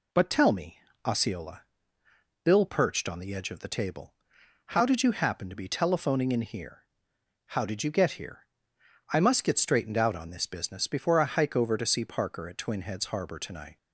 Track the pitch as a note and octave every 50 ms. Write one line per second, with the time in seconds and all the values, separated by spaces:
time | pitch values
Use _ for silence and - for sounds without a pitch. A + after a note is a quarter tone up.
0 | _ _ _ F3+ F3+ - - - D4 A#3 G#2+ F#2 D#2 E2 - _ _ _ _ _
1 | _ A2 G#2 - - A#2+ F#2 F2 E2 D#2+ F2 - _ _ _ _ _ _ _ _
2 | _ _ _ _ _ _ _ _ _ E3 F#3 G#3 G3 - - - C3 F#2 - -
3 | - - E2+ E2+ F2+ G2+ G2 F#2+ F#2+ - F#2+ - - G2 - - G#2 F#2 F2 -
4 | - - _ _ _ _ _ _ _ _ _ _ _ - - - A#3+ B3 C4 A#3
5 | - B3 G3+ - E3 A#2+ G2 - G#2+ F#2 F2+ G2+ F#2+ F#2 - - E3+ F3 F#3 E3+
6 | - C#3+ C3+ C3 B2+ C3 B2+ A#2 A2+ - - F#2 D#2+ B1+ - _ _ _ _ _
7 | _ _ _ _ _ _ _ _ _ _ - C3 A2+ F#2+ A2 G#2 - D3+ D3+ G3
8 | F#3 D#3 - - - - - - _ _ _ _ _ _ _ _ _ _ _ _
9 | _ - - D#3 F3 A#3+ C4 - - - - - - - C#3+ A#2+ - A2 G#2+ A2+
10 | A2+ A#2 G2 E2 E2 E2 F2 G2 - - - F2 E2 - F#2+ G2 - - - C#3
11 | - F3 E3+ E3 D3+ B2+ - - D#3 D3 - B2+ A#2 A2+ A2+ G2 A#2 - - B2
12 | A2+ - - - G#2 - - - E2+ F2 F2+ - - - A2 G2 F2 A2 G2 F2+
13 | - - - G2+ F2+ D2+ E2+ D#2 - - F#2 D#2+ C#2+ D2+ D#2 _ _ _